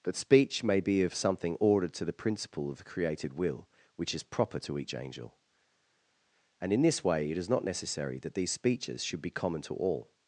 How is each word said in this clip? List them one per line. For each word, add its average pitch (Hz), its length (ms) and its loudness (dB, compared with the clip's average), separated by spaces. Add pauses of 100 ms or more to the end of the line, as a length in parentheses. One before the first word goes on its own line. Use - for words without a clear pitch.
That 92 120 -2
speech - 480 6
may 101 160 4
be 95 240 4
of 87 100 0
something 90 460 0
ordered 101 340 4
to - 120 -4
the 80 80 -2
principle 80 580 -4
of 67 80 -10
the - 40 -20
created 78 500 -4
will, 76 340 -2 (280)
which - 200 -4
is 76 80 -8
proper - 360 -2
to 71 200 -6
each 69 160 -8
angel; 60 420 -10 (1200)
and 92 120 0
in 117 100 4
this 160 200 4
way 78 280 2
it 82 80 -2
is 90 100 -6
not 123 160 0
necessary 71 540 -4
that - 160 -8
these 92 160 -2
speeches - 520 -2
should 80 200 -8
be 87 80 -6
common 82 320 -4
to - 120 -10
all. 76 360 -2 (160)